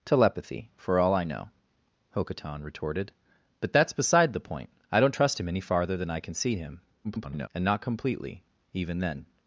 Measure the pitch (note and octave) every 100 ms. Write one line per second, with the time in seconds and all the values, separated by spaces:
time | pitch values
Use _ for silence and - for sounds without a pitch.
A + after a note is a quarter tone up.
0 | - C#3 G#2+ - - - A2+ _ - F2+
1 | F2+ F#2+ E2+ A#1 - _ _ _ _ _
2 | _ G#2 F#2 - D#2+ D2 D2+ - D2+ E2
3 | G2 _ _ _ _ _ G#2+ C#3+ D#3+ -
4 | C3 E3+ E3 - - D#2 - _ _ G#2
5 | C3+ - C#3+ - F2 F#2 - F2+ F2 F#2
6 | F2 E2 - - B2+ G2+ D2 C#2+ _ _
7 | G#2+ G#2+ D2+ D2 B1 F2+ F#2 G#2 - A#2
8 | C3 - - - _ _ _ F#2+ E2+ F2
9 | F2+ C#2+ D2 _